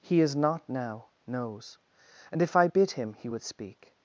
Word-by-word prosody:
he 175 -2 +3
is 155 -3 +4
not 150 +2 +1
now; 120 -4 -6 0.2
knows, 120 -2 -7 0.5
and 160 - -1
if 175 +1 +1
I 175 -1 +8
bid 190 +3 +4
him 110 -5 -6
he 120 - -11
would 115 -1 -6
speak." - - -12
135 Hz, 195 wpm, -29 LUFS, 115-165 Hz, 0.5 s, I